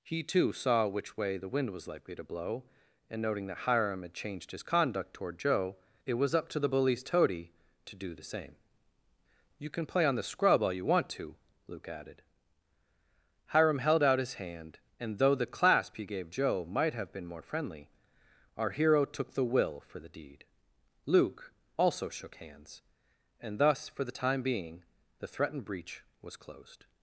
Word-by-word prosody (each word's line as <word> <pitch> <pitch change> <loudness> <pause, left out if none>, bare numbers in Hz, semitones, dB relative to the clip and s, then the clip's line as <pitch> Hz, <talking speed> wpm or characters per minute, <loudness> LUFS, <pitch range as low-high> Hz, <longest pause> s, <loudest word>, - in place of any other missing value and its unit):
He, 165 0 -4
too, 180 +4 +3
saw 115 -4 +2
which 100 0 -6
way 100 -3 -2
the 95 +1 -9
wind 135 0 -1
was 90 -4 -10
likely - - -11
to - - -10
blow, 110 +9 -6 0.5
and 110 0 -6
noting 105 -3 -2
that 95 - -8
Hiram 110 -6 +2
had 85 -1 -12
changed 95 -2 -8
his - - -9
conduct 120 - +1
toward 85 -1 -8
Joe 95 -6 0 0.3
it 125 - -1
was 140 +5 +1
up 165 -1 +2
to 150 - -2
the 145 -1 +1
bully's 130 -2 +2
toady 90 - +2 0.3
to 100 - -13
do 95 -3 -8
the 75 - -18
same. - - -9 1.0
"You 150 - -8
can 165 +2 -4
play 175 +1 +2
on 140 -4 +3
the 120 - -2
scrub 200 0 +4
all - - +2
you 90 0 -5
want - - +3
to," - - -8 0.3
Luke - - -12
added. - - -12 1.3
Hiram 155 -2 +5
held 155 +4 +4
out 130 -2 +5
his 130 0 -7
hand 85 -4 -11 0.2
and, 110 -4 -5
though 135 +1 +6
the 125 -2 -1
clasp 180 +9 +4
he 110 - -6
gave 95 -5 -6
Joe 95 -3 0
might 150 - 0
have 115 - -6
been 95 -3 -9
more 85 -1 -11
friendly, 90 - -6 0.7
our - - -1
hero 155 -1 +5
took - - -5
the 135 - +1
will 125 +2 +1
for - - -14
the - - -16
deed. 70 -3 -17 0.6
Luke, - - +3 0.2
also, - - +2
shook - - -11
hands, 75 -2 -16 0.6
and 105 -1 -8
thus, 150 +1 +4
for 140 - -4
the 125 - -7
time 130 +1 0
being, 90 -9 -3 0.3
the - - -8
threatened - - -2
breach 90 -3 -9 0.2
was - - -12
closed. - - -18
115 Hz, 185 wpm, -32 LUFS, 95-140 Hz, 1.3 s, though